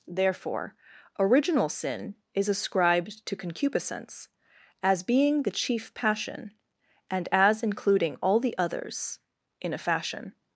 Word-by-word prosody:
Therefore 190 Hz, +1 st, -2 dB, 0.4 s
original 255 Hz, -, +4 dB
sin 205 Hz, +6 st, -5 dB, 0.2 s
is 200 Hz, +1 st, 0 dB
ascribed 195 Hz, +1 st, +1 dB
to 200 Hz, -, -3 dB
concupiscence, 195 Hz, -, -4 dB, 0.5 s
as 190 Hz, -1 st, +3 dB
being 285 Hz, +7 st, +3 dB
the -, -, -1 dB
chief 230 Hz, -3 st, -2 dB
passion, 215 Hz, 0 st, -2 dB, 0.6 s
and 185 Hz, -2 st, -2 dB
as 200 Hz, +3 st, +6 dB
including 200 Hz, -6 st, +2 dB
all 195 Hz, +4 st, +3 dB
the 245 Hz, -1 st, -2 dB
others, 175 Hz, -2 st, -3 dB, 0.4 s
in -, -, -3 dB
a -, -, -10 dB
fashion. -, -, -2 dB
200 Hz, 120 wpm, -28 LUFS, 185-230 Hz, 0.6 s, as